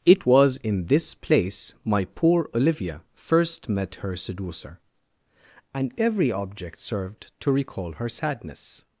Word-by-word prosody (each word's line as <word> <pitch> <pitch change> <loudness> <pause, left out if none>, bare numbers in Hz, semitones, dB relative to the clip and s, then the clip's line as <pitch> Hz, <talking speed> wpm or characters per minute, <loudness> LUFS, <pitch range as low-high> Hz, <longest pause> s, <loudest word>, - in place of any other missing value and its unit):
It 185 +2 +7
was 130 +1 +6
in 100 -8 -3
this - - +4
place 95 +3 +1
my 105 -3 +1
poor 170 - +2
Olivia 115 - 0
first 165 -4 +1
met 95 -2 -3
her 95 -2 -5
seducer, 90 -1 -5 1.0
and 135 -2 -3
every 215 - +2
object 95 -4 -7
served 100 -1 -6
to 140 - +1
recall 100 -11 -3
her 120 +7 -5
sadness. 120 - -3
110 Hz, 135 wpm, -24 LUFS, 95-140 Hz, 1.0 s, It